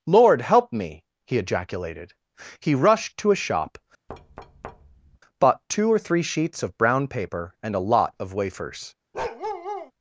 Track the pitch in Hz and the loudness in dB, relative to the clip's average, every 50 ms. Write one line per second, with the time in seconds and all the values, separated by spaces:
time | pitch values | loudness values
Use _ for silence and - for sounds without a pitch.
0 | _ 156 175 220 247 220 165 123 123 - 202 - - - 123 110 92 80 76 82 | _ 6 6 8 8 8 6 4 2 4 4 4 4 2 -6 -6 -6 -6 -10 -16
1 | _ _ _ _ _ - 127 117 95 90 113 92 90 - - 90 87 85 82 80 | _ _ _ _ _ -2 -2 -2 0 0 -4 -4 -4 -6 -8 -8 -8 -8 -10 -12
2 | 85 - _ _ _ _ _ _ - - - _ - 160 147 127 143 208 220 214 | -16 -18 _ _ _ _ _ _ -20 -20 -20 _ -2 0 2 4 4 4 4 4
3 | - - _ - - 208 196 - - - 104 82 78 - _ - _ _ _ _ | 0 -12 _ -2 0 0 0 0 0 -4 -2 -4 -4 -6 _ -20 _ _ _ _
4 | _ _ - - - _ - - - _ _ - - - - _ _ - - _ | _ _ -18 -18 -18 _ -20 -20 -20 _ _ -18 -18 -18 -18 _ _ -20 -20 _
5 | _ _ _ _ _ _ _ _ 139 131 - - _ _ - - 214 226 220 208 | _ _ _ _ _ _ _ _ 2 2 2 0 _ _ -4 -2 0 2 2 0
6 | - - 170 170 160 - - 160 156 165 - - - 98 - _ 113 117 127 135 | 0 0 -2 -2 0 -2 -2 -4 -4 -4 -4 -8 -8 -8 -2 _ 2 2 2 2
7 | 143 135 - 123 92 - - 87 85 90 _ _ - 110 101 95 92 101 120 110 | -2 -4 -6 -8 -8 -6 -8 -8 -8 -10 _ _ -8 -4 -4 -4 0 2 2 2
8 | 90 - _ _ 104 95 95 101 101 95 - - 82 67 - - - - _ _ | 2 2 _ _ -12 -8 -4 -4 -4 -4 -6 -10 -12 -12 -10 -14 -16 -18 _ _
9 | _ _ _ - - - 226 240 349 440 403 349 339 392 415 381 320 262 _ _ | _ _ _ -8 -8 -8 -8 -8 -10 -10 -10 -10 -10 -10 -10 -10 -12 -16 _ _